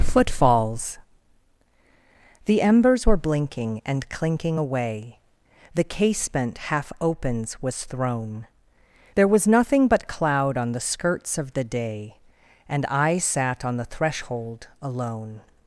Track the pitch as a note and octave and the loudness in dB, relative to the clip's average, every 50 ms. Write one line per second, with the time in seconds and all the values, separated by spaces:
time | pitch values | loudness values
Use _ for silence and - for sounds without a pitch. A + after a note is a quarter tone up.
0 | - - - B3+ B3 - - - D3 B2+ A#2+ A#2 A2 A2 A2+ A2+ - - - - | 4 6 6 4 4 4 2 4 4 6 6 4 2 -2 -4 -8 -8 -10 -12 -14
1 | _ _ _ _ _ _ _ _ _ _ _ _ _ _ _ _ _ _ _ _ | _ _ _ _ _ _ _ _ _ _ _ _ _ _ _ _ _ _ _ _
2 | _ _ _ _ _ _ _ _ - - G#3+ - - G#3 A3 A#3+ A#3 B3+ B3+ A#3+ | _ _ _ _ _ _ _ _ 0 0 2 4 4 4 4 6 6 4 4 6
3 | - - G#3 E3+ - D#3 D3+ D3 D3 C#3 - B2+ A#2 A2+ A2 A2 _ - C#3 C3+ | 6 6 6 6 4 0 0 0 -2 -4 -4 -6 -4 -4 -6 -6 _ -4 -4 -4
4 | - - - - D#3+ D#3+ D#3+ D#3 - E3 D#3+ D#3+ D3+ C3 C3+ B2+ A#2+ A2+ A2 G#2+ | -4 -8 -6 -4 -2 -2 -2 -2 -2 -2 -2 -2 -2 -2 -2 -2 -2 -4 -6 -8
5 | A2 A#2+ - _ _ _ _ _ _ _ _ _ - - - D#3+ E3+ - - - | -12 -16 -20 _ _ _ _ _ _ _ _ _ -20 -6 -2 -2 -2 -2 0 0
6 | G#3 G#3+ G#3 - - - - C#3+ B2 A#2+ - - - - D#3 D3 C#3+ - - - | 0 0 2 -2 -6 -4 -2 -2 -2 -2 -6 -10 -6 -4 -4 -4 -4 -6 -8 -2
7 | E3 E3 E3 - - C3+ A#2+ A2+ A2 - - - - B2+ - - - - - B2+ | -2 -2 -2 -2 -4 -2 -2 -2 -4 -8 -10 -6 -6 -6 -6 -6 -10 -10 -6 -4
8 | C3 B2 A#2+ A2+ A2+ A2 G#2+ A2 A2+ _ _ _ _ _ _ _ _ _ _ _ | -2 -2 -2 -4 -6 -8 -10 -12 -14 _ _ _ _ _ _ _ _ _ _ _
9 | _ _ _ G3 G3 G3 G#3+ G#3 - G#3 A3 A#3 B3 - D4 C#4 C4+ A#3 A#3 F#3+ | _ _ _ 2 4 6 4 4 6 6 4 4 4 4 4 4 4 4 4 2
10 | - - - - E3 D3+ C#3+ C#3 C#3 C#3 B2+ B2+ A#2+ A#2+ A#2 B2 - - - - | 0 -6 -6 -2 0 0 2 2 0 0 0 -2 -2 -2 -4 -4 -6 -6 -6 -2
11 | - F3 F3 - - - - E3+ C#3+ C3 _ C#3 B2+ A2 B2 B2 A#2 A2+ G#2+ G#2 | -2 -2 -2 -2 -6 -8 -6 -6 -6 -4 _ -6 -4 -4 -4 -4 -4 -4 -8 -8
12 | G#2+ A2 - _ _ _ _ _ _ _ _ _ _ - D3 C#3+ C3 - C#3 C#3 | -12 -14 -16 _ _ _ _ _ _ _ _ _ _ -4 -4 -2 -2 -2 0 0
13 | D3 D#3+ E3+ F#3 F3 - - C#3 C3 B2+ B2 - - B2 B2 A#2+ A#2 - - - | 2 2 2 0 -2 -2 -2 0 -2 -2 -2 -4 -4 -4 -4 -4 -6 -8 -4 -2
14 | D#3+ D#3 C#3+ - - - B2 A#2 A2+ A#2 A#2 A2+ - - _ _ - C#3 B2 B2 | -2 -2 -2 -6 -8 -8 -8 -8 -8 -10 -12 -14 -18 -20 _ _ -10 -8 -6 -4
15 | B2 A#2 A2+ A2 A2 A2 A2 G#2+ - _ _ _ _ | -4 -4 -6 -8 -10 -12 -14 -16 -18 _ _ _ _